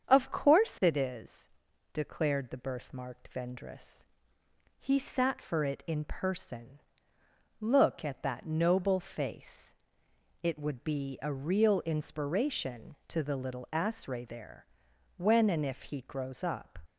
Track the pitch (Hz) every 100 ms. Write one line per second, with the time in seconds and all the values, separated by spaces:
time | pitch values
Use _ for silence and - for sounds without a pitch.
0 | - 269 - - - 330 453 - 180 139
1 | 127 123 - - - _ _ _ _ -
2 | 147 - 151 143 127 127 135 123 - 131
3 | 127 123 - 127 123 123 127 127 - -
4 | _ _ _ _ _ _ _ _ - 269
5 | - - 254 - - 165 143 143 - 151
6 | 151 - 190 185 - 120 120 139 _ _
7 | _ _ _ _ _ _ 214 269 156 -
8 | 147 - 139 123 156 156 170 185 185 190
9 | - - 131 - - - - _ _ _
10 | _ _ _ _ 170 156 147 131 - 147
11 | 139 135 151 135 147 196 214 196 - 156
12 | - - 143 180 285 - 131 120 120 -
13 | - 165 143 139 131 127 - 160 190 -
14 | - 123 120 120 101 - _ _ _ _
15 | _ - 185 226 214 165 143 127 - 139
16 | - 135 131 131 175 117 - - -